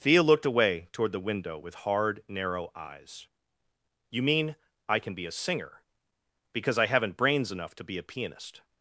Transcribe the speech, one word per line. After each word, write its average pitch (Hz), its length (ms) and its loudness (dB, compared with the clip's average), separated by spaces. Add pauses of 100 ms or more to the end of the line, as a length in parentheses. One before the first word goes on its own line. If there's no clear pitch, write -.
Thea 165 220 6
looked 151 240 6
away 104 440 4
toward 110 200 0
the 98 80 -4
window 92 400 -4
with 78 180 -14
hard, 104 540 0
narrow 92 440 -4
eyes. 71 540 -16 (840)
"You 120 140 -2
mean 156 320 0 (320)
I 107 100 2
can 110 160 -6
be 87 120 -8
a 82 60 -8
singer - 520 -8 (680)
because 117 240 -2
I 113 80 4
haven't 110 320 0
brains 131 340 0
enough 87 260 -10
to - 60 -16
be 92 140 -8
a 85 60 -6
pianist." - 580 -12 (200)